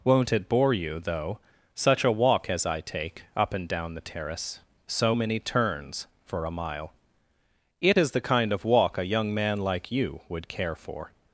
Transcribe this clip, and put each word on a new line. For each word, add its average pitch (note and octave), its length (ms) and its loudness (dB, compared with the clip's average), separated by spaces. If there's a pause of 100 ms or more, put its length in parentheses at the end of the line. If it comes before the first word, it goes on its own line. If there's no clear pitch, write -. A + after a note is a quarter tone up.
Won't B2+ 300 4
it G2+ 160 -2
bore C3+ 240 4
you, E2 260 -4
though, E2 400 -6 (360)
such - 280 4
a B2+ 80 4
walk A2+ 380 2
as F2+ 160 -2
I D#2+ 160 -2
take, - 440 -8 (100)
up G#2+ 180 0
and F2+ 140 -4
down E2 280 -4
the D#2+ 60 -8
terrace, - 600 -8 (260)
so A2+ 280 0
many A2 260 0
turns E2+ 680 -4 (180)
for E2 200 -4
a E2 60 -4
mile? D#2+ 420 -6 (880)
It F#3+ 180 4
is D#3+ 140 4
the B2 100 0
kind A#2 320 2
of G2+ 120 -4
walk A2 320 4
a F#2 80 -2
young G#2 280 0
man G#2+ 260 0
like F#2+ 320 -2
you G2+ 380 -2
would E2 200 -8
care E2+ 260 -4
for." - 400 -12 (180)